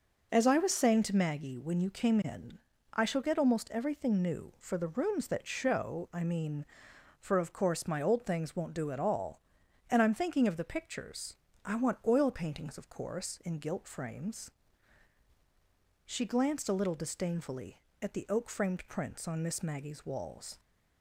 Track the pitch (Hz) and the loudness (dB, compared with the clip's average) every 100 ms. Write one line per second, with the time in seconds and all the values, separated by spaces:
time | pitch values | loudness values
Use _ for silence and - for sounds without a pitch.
0 | _ _ _ 226 240 285 370 - 240 220 | _ _ _ 4 6 4 4 4 6 6
1 | 214 196 170 147 139 123 143 175 185 - | 4 4 2 0 -6 -6 -2 0 0 0
2 | 233 220 156 104 78 - _ _ _ - | 2 4 2 -6 -14 -18 _ _ _ -2
3 | 220 277 302 311 269 233 - 226 277 294 | 0 0 0 4 4 4 0 -4 -2 -2
4 | 262 202 180 156 - - - 180 170 160 | 2 2 2 -2 -8 -18 -6 -2 -2 0
5 | 381 392 - - - - 262 190 - 165 | 0 0 -2 -4 -4 -2 2 2 0 -6
6 | - 175 170 170 156 147 147 - - - | -6 -4 -2 -2 -2 -4 -8 -16 -20 -20
7 | - _ - 190 170 - 185 160 - 151 | -20 _ 0 0 0 0 0 0 -2 0
8 | 151 233 - 165 160 - 165 165 147 131 | 2 2 2 -2 -2 -4 -4 -4 -4 0
9 | 190 170 87 - _ _ _ _ _ 233 | 0 0 -4 -10 _ _ _ _ _ 4
10 | 220 220 349 285 233 165 - 320 - - | 4 4 0 4 4 2 -4 -6 -6 -12
11 | - - - - _ _ - 226 254 - | -10 -12 -12 -14 _ _ -6 0 2 2
12 | 220 254 277 - 165 - - - - - | 4 6 4 2 -4 -4 -8 -12 -14 -8
13 | 127 175 - - 175 160 151 185 - - | -6 -6 -8 -8 -6 -4 -4 -4 -6 -8
14 | 123 113 175 - - _ _ _ _ _ | -8 -6 -6 -8 -14 _ _ _ _ _
15 | _ _ _ _ _ _ _ _ _ _ | _ _ _ _ _ _ _ _ _ _
16 | - - 240 240 269 302 - 190 190 156 | -10 -4 0 2 2 0 0 0 0 -2
17 | 160 - 180 170 - 131 95 - _ _ | -6 -4 -2 -2 -4 -8 -10 -16 _ _
18 | 202 185 - 214 233 - 190 185 - - | -6 -6 -2 -2 -2 -2 -2 -2 -6 -6
19 | 131 - - 160 165 - 165 147 147 147 | -6 -8 -6 -2 -2 -4 -4 -6 -8 -12
20 | - 135 85 57 - - _ _ _ _ | -8 -6 -8 -10 -16 -18 _ _ _ _